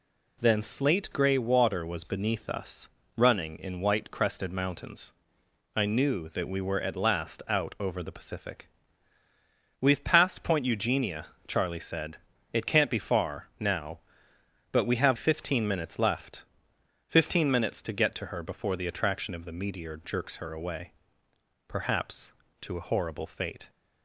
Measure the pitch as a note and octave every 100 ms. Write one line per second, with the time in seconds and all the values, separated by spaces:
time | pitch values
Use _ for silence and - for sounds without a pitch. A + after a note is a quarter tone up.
0 | _ _ _ _ A#2 G#2+ G#2 - C#3 F#3
1 | - - C#3 C3+ A#2 B2+ A#2+ F#2+ E2 E2+
2 | - G2 G#2+ A2+ - - - - - _
3 | _ - B2 G#2+ D#2+ D#2 F#2 F2+ G2+ G#2
4 | - - G#2 - F#2 F#2 F#2 F2 - -
5 | - _ _ _ _ _ _ A2 G#2 A2+
6 | C#3+ G2+ D#2+ F#2+ F2 F#2+ F#2+ F#2+ G2 F#2
7 | G#2+ F2 D#2+ - - G#2 E2+ - G2 F2+
8 | E2 - - F2 - - - _ _ _
9 | _ _ _ _ _ _ _ _ C#3 C#3+
10 | - E3+ F#3 - - D#3 B2+ G#2+ A#2 C3+
11 | G2+ D#2 - _ - A#2 F2+ E2+ - E2
12 | D#2 D#2+ _ _ _ A#2 - D#3 C#3+ A2+
13 | - A#2 E2 D2 - _ G#2+ F2+ D2+ E2
14 | _ _ _ _ _ _ _ B2 A2 A#2
15 | C3+ A#2+ - D3+ - B2+ G#2+ F#2+ E2 -
16 | A2 E2 - - - _ _ _ _ _
17 | _ E3 - F3 D3 C3 A2 - - G2+
18 | A2 - G2 F2 E2 - G#2 F#2 F2 -
19 | G#2 G2 - F2 E2 E2+ G2+ F#2 D#2+ D#2+
20 | - F#2+ - - E2 D#2+ E2+ E2 F2 _
21 | _ _ _ _ _ _ _ G2 - G#2
22 | - - - _ _ _ - F2 - A2
23 | E2+ D#2 E2 - F2 - - _ _ _